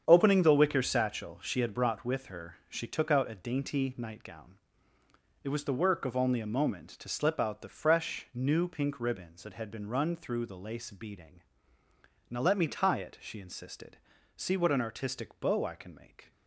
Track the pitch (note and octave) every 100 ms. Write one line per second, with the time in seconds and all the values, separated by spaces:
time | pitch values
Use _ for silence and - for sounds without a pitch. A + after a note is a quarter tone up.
0 | - E3+ G3+ G3 D#3+ D3 D3 C#3 - -
1 | G#2+ - F2+ E2 - C3 A#2+ G#2 B2 G#2+
2 | A#2+ C3 - F#2 E2+ - _ - A#2 -
3 | D#3 D3 A#2+ G#2 A#2+ C3 C3+ C#3+ C3+ A#2+
4 | A2+ A2 - E2 C2 F#2+ _ _ _ _
5 | _ _ _ _ C#3 C#3+ D3 B2+ F#3 F3+
6 | C3 B2 B2+ B2 G#2+ A#2+ D3 F2+ D2 -
7 | - - D3+ D#3 A2 G#2 G2+ - D#3 E3
8 | - - - B2 C3 D#3+ F3 - C#3+ C#3
9 | A#2+ G#2+ E2+ F2 A2 G2 G#2+ G#2 G#2 B2
10 | D#3+ E3 - A#2+ A2+ F#2 G#2 A2+ - G2
11 | A2 G2+ D#2 E2+ _ _ _ _ _ _
12 | _ _ _ B2 C#3+ G#3 E3 - F#3+ B2
13 | F2 - - G#2+ F2+ - F2+ - - -
14 | _ _ _ - - F#3 E3+ C#3 A2+ -
15 | C3 - A2 - C#3+ G#3 G2+ E2+ F#2 D2
16 | - - - _